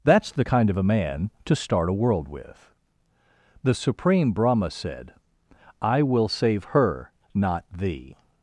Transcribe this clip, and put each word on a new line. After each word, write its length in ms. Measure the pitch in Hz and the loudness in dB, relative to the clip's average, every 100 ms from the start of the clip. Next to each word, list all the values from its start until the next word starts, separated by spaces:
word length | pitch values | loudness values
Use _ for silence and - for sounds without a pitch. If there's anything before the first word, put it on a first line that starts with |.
That's 280 | 143 202 - | 6 4 2
the 140 | - | -4
kind 280 | 120 123 110 | 0 2 2
of 60 | 95 | 2
a 60 | |
man 480 | 95 110 78 71 101 _ | 0 0 -2 -4 -6 _
to 100 | - | -4
start 340 | 156 - 92 85 | -2 0 -2 0
a 40 | |
world 360 | 98 120 95 71 | 0 0 0 -4
with. 440 | 71 62 - _ _ _ _ _ _ _ _ _ - | -14 -16 -20 _ _ _ _ _ _ _ _ _ -4
The 120 | 127 | -2
Supreme 580 | 123 - - 175 190 139 | 0 -2 -2 0 2 2
Brahma 380 | 95 117 120 85 | 2 2 2 -2
said: 420 | - 85 64 62 _ _ _ _ - - _ | -6 -10 -10 -16 _ _ _ _ -20 -20 _
"I 220 | 107 131 | -2 0
will 260 | 143 120 110 | 2 2 0
save 360 | - 117 104 | 0 0 0
her 460 | - 143 113 65 64 _ _ | 0 2 2 -2 -14 _ _
not 300 | 98 98 85 _ | -2 -2 -2 _
thee." 460 | 87 98 71 64 - _ _ | -6 -6 -6 -14 -20 _ _